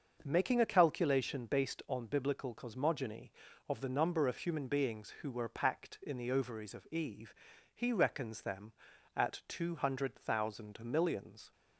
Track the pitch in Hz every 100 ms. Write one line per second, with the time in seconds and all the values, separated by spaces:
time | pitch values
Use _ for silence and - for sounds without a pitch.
0 | _ _ 139 165 190 240 226 190 165 -
1 | 151 135 - 135 117 139 135 - - 131
2 | 113 143 131 139 131 113 127 113 147 151
3 | 123 113 120 - - - - 120 131 131
4 | 170 165 135 - 175 160 131 143 131 110
5 | 107 - 147 120 117 - 131 - - -
6 | - 127 120 135 127 110 107 101 - 165
7 | 151 101 117 - - - _ _ 247 220
8 | 139 - 117 110 - 98 107 _ - -
9 | _ - 120 - - - 170 160 139 131
10 | 135 - - 110 107 107 107 104 117 143
11 | 175 110 98 107 - _ _